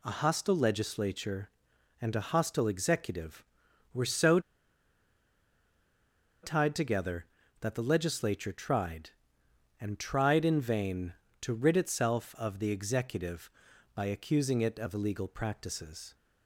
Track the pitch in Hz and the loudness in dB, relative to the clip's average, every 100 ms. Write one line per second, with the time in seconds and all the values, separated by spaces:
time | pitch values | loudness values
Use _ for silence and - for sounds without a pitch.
0 | 123 101 151 160 - 180 117 104 107 - | -8 0 0 2 0 4 4 2 -2 -2
1 | 101 92 107 95 95 _ _ _ _ _ | -2 -2 -6 -6 -8 _ _ _ _ _
2 | 113 110 - 165 160 - 113 92 123 165 | -2 -2 0 0 2 0 0 0 0 0
3 | - 85 80 - _ _ _ _ _ 123 | 0 -8 -8 -14 _ _ _ _ _ -4
4 | 120 - 165 175 - _ _ _ _ _ | -2 4 6 6 2 _ _ _ _ _
5 | _ _ _ _ _ _ _ _ _ _ | _ _ _ _ _ _ _ _ _ _
6 | _ _ _ _ - 156 151 151 143 98 | _ _ _ _ -2 2 2 2 0 2
7 | 90 87 - _ _ _ 113 - 117 165 | 0 -4 -8 _ _ _ -6 -2 2 2
8 | 160 - 110 101 104 - - 131 87 80 | 2 0 -2 -2 -4 -10 0 0 0 -6
9 | - _ _ _ _ _ _ _ 104 101 | -14 _ _ _ _ _ _ _ -8 -8
10 | - 139 139 156 160 156 120 110 98 92 | -4 2 4 4 4 2 2 0 0 -2
11 | 90 - _ _ - 113 143 175 175 - | -6 -10 _ _ -6 2 4 4 0 0
12 | 117 117 - - 113 98 107 101 101 127 | 2 0 -4 -6 -6 -2 -2 -2 0 -2
13 | 123 95 87 85 - _ - - _ - | -2 -6 -6 -8 -14 _ -20 -20 _ -4
14 | 101 101 - 147 135 123 113 113 107 104 | -2 -2 0 0 2 2 0 -2 -6 -2
15 | 104 98 95 - 113 101 117 - 80 80 | -2 -2 -6 -4 -4 -4 -8 -8 -10 -16
16 | - _ _ _ | -18 _ _ _